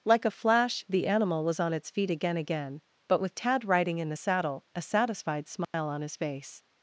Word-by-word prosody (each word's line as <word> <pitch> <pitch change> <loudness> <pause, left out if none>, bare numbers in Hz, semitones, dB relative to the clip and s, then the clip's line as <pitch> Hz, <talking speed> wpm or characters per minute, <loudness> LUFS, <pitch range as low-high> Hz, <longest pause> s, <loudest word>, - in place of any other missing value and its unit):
Like 225 +1 +5
a 225 - +4
flash 230 +3 +3
the 185 -1 +2
animal 195 -6 +2
was 165 0 0
on 170 -1 +1
its 155 -2 -5
feet 200 -1 -1
again 170 +1 0
again, 150 -3 -4 0.3
but 185 -1 +4
with 190 -2 -3
Tad 250 +1 +1
riding 175 -4 +2
in 165 -2 -3
the 155 - -5
saddle, 155 -5 -1
a 175 - -5
satisfied 180 -8 -1
smile 170 -4 -4
on 145 0 -4
his 150 +1 -7
face. 140 -4 -7
175 Hz, 210 wpm, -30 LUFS, 155-200 Hz, 0.3 s, Like